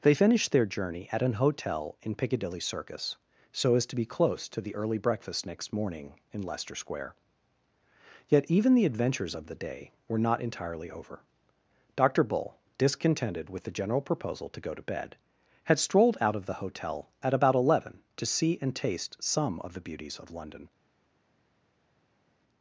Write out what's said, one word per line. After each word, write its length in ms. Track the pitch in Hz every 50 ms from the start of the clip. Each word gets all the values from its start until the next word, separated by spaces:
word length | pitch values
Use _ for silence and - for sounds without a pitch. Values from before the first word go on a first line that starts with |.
They 120 | - 147 147
finished 360 | - 196 214 240 214 - -
their 140 | - 135 113
journey 420 | 98 - 107 95 90 82 85 98 -
at 100 | - 113
an 120 | 123 127 113
hotel 600 | 98 131 147 143 - - 95 82 78 76 76 - _
in 140 | - 110 104
Piccadilly 460 | - 131 120 131 113 101 87 90 87
Circus, 580 | - - - 82 - - 80 - - - - _ _ _ _ _ _ _
so 220 | - - - 131 120
as 120 | 123 120
to 80 | - -
be 100 | 123 113
close 420 | - - - 170 127 92 - -
to 140 | - - 117
the 120 | 95 101 92
early 240 | 101 107 110 113
breakfast 480 | 107 - 120 117 - - - 85 - -
next 280 | - 85 - - - -
morning 460 | 104 107 98 85 78 71 71 69 _ _ _
in 100 | - 104
Leicester 340 | 98 87 76 - - - -
Square. 400 | - - - 82 71 69 65 - _ _ _ _ _ _ _ _ _ _ _ _ _ _ _ _ _ _ - - - _ _
Yet 160 | 151 143 147
even 280 | - 165 196 214 262 254
the 100 | 247 214
adventures 500 | 151 117 107 117 131 135 - 98 80 -
of 140 | - 76 -
the 80 | 82
day 340 | - 87 78 65 69 71 - _ _ _
were 120 | _ 113 110
not 220 | 113 117 117 -
entirely 480 | 123 117 - - 90 85 85 80 82 82
over. 340 | - - - - - - _ _ _ _ _ _ _ _ _ _ _ _ _ _ _
Doctor 260 | - 131 139 - -
Bull, 360 | 131 107 104 80 - - - _ _ _ _
discontented 760 | - 131 139 - - - 160 156 - 123 107 87 82 80 -
with 140 | 92 92 _
the 80 | 107
general 280 | 92 - 95 98 117 139
proposal 480 | 135 - 170 - - 92 80 - - 71
to 100 | - -
go 120 | - 82
to 100 | 78 -
bed, 340 | - - 95 73 67 - - _ _ _ _ _ _ _ _ _ _
had 160 | - 165 151
strolled 360 | - - - 190 226 240 220 -
out 160 | 117 107 104
of 100 | 104 92
the 140 | - 92 -
hotel 500 | - 95 - - - 82 76 73 - _ _ _
at 140 | - 131 131
about 220 | 131 143 131 131
eleven 420 | 127 123 143 160 120 - - - - _ _ _ -
to 80 | 117
see 300 | - - - 160 160 175 -
and 140 | 143 135 131
taste 400 | - - 123 90 82 - - - _
some 380 | - - - 160 151 123 85 82
of 140 | - 90 87
the 80 | 92
beauties 380 | 87 90 80 76 78 73 - -
of 100 | - -
London. 380 | 82 82 78 76 73 69 - - _ _ _ _ _ _ _ _ _ _ _ _ _ _ _ _ _ _ _ _ _ _ _ _ _ _ _ _ _ _ _ _ _ _ _ _ _ _